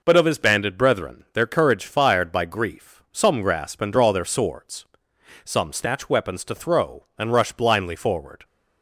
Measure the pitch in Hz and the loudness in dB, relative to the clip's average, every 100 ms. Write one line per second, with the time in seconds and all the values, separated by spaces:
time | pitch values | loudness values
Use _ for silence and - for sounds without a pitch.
0 | - 170 160 147 113 104 101 92 131 104 | 6 4 4 0 2 2 0 2 2 2
1 | 71 62 _ - 117 - 151 110 - - | -4 -14 _ -2 -2 2 2 2 -2 0
2 | 135 92 85 90 85 98 110 - - _ | 2 2 0 -2 -4 -4 -6 -6 -20 _
3 | _ - 220 135 98 82 71 - 104 120 | _ 0 0 2 -2 -2 -6 -8 -2 2
4 | 117 92 87 - 98 64 _ - _ _ | 2 2 -4 -4 -4 -6 _ -18 _ _
5 | _ _ _ - - 113 82 - - 135 | _ _ _ -20 -6 -4 -4 -6 -6 -6
6 | - 127 - 92 - 110 - 165 - 67 | -2 -4 -2 -12 -12 -10 -2 -2 -2 -10
7 | _ - 113 120 110 - 117 107 87 82 | _ -10 0 0 0 -2 0 0 -2 -6
8 | 117 87 69 - _ _ _ _ | -4 -6 -8 -20 _ _ _ _